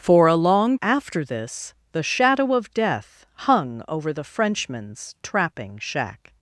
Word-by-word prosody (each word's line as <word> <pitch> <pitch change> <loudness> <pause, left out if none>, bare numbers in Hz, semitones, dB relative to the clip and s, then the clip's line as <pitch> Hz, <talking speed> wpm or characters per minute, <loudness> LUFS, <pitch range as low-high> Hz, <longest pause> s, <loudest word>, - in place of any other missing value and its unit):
For 175 -2 +7
a 165 - +7
long 200 +10 +4
after 225 - 0
this 115 -3 -8 0.2
the 160 -1 -2
shadow 265 - +3
of 245 -5 -1
death 225 -1 -3 0.2
hung 130 - +2
over 155 0 -4
the 150 -1 -8
Frenchman's 130 - -4
trapping 160 - -3
shack. - - -6
170 Hz, 140 wpm, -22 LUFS, 140-225 Hz, 0.2 s, For